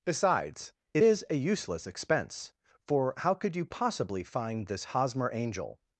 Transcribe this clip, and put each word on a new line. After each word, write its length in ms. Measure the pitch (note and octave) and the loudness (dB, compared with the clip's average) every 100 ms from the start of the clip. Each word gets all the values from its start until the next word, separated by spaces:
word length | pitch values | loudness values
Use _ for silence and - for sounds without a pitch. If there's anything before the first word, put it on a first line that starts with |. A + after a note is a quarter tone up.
Besides, 680 | - D#3+ F#3+ C3+ D2+ - - _ _ | -2 2 4 4 0 -10 -18 _ _
it 100 | - | 6
is 240 | A3 G#3+ - | 6 6 0
a 60 | D3 | 0
useless 500 | C#3+ G#3+ - E2+ F#2+ | 2 0 0 -6 -6
expense, 680 | - - D#3 E2 - - _ _ _ - | -12 2 2 2 -10 -16 _ _ _ 0
for 280 | C#3+ C3 - | 2 2 0
how 160 | E3+ | 0
could 240 | F#3+ G#3 E3+ | 0 -2 -4
you 80 | |
possibly 600 | E3+ - A#3+ - G2+ F#2+ | -6 -2 -4 -2 -4 -4
find 420 | F2 B2+ A2+ A2 G2+ | -4 -6 -4 -6 -4
this 260 | G2 - | -6 -2
Hosmer 380 | B2+ C3 C3 B2 | -2 0 0 -2
Angel 480 | A2+ A#2 G2 D2+ - _ | -2 -4 -4 -8 -12 _